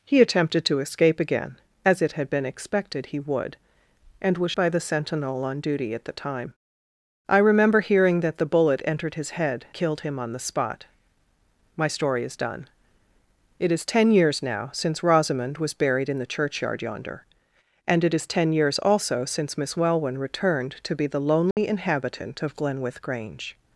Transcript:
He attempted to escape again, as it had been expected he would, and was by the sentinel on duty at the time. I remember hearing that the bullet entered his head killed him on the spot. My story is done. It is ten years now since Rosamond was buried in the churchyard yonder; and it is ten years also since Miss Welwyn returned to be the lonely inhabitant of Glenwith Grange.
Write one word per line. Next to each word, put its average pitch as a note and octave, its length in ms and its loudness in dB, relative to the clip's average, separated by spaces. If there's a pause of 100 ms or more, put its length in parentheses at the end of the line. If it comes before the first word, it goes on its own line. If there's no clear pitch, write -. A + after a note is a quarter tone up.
He C#4 160 6
attempted E3+ 440 4
to C#3+ 140 2
escape D#3+ 400 2
again, C3 380 -4 (280)
as F#3 160 4
it D#3+ 120 0
had C#3+ 160 -6
been C#3 160 -2
expected D3 600 -6
he D3 120 -6
would, C#3 380 -4 (640)
and F#3 160 2
was F3 180 -2
by F3+ 140 2
the E3 120 0
sentinel C#3+ 640 -4
on C3+ 160 -4
duty C#3 340 -4
at A2+ 100 -10
the - 80 -8
time. C3+ 400 -8 (760)
I G3 100 6
remember G#3+ 420 6
hearing F#3 420 4
that D#3+ 160 -2
the D#3+ 80 0
bullet D#3 400 4
entered D#3 300 -4
his D3+ 160 -8
head C#3 420 -4
killed D#3 280 -2
him C#3+ 180 -6
on A#2 120 -6
the B2 80 -8
spot. - 460 -4 (920)
My D#3 120 0
story C3 360 -2
is C3 120 -10
done. - 320 -6 (920)
It F3 140 0
is E3 120 -2
ten A3 280 4
years E3+ 300 4
now A#2+ 300 -4
since D#3+ 320 -4
Rosamond D3 540 2
was D#3 160 -4
buried C3+ 360 0
in C#3 80 -2
the B2 80 -4
churchyard B2+ 580 -4
yonder; - 420 -10 (640)
and E3+ 160 4
it E3 100 2
is - 140 -2
ten E3 240 2
years D3+ 260 2
also E3+ 480 0
since - 320 -6
Miss C#3+ 180 -6
Welwyn D#3+ 440 0
returned C3+ 640 -2
to F3 100 -6
be D3 140 -2
the C#3+ 120 -2
lonely E3 460 2
inhabitant E3+ 800 -4
of D3 120 -6
Glenwith C3+ 460 -4
Grange. A#2 560 -8 (180)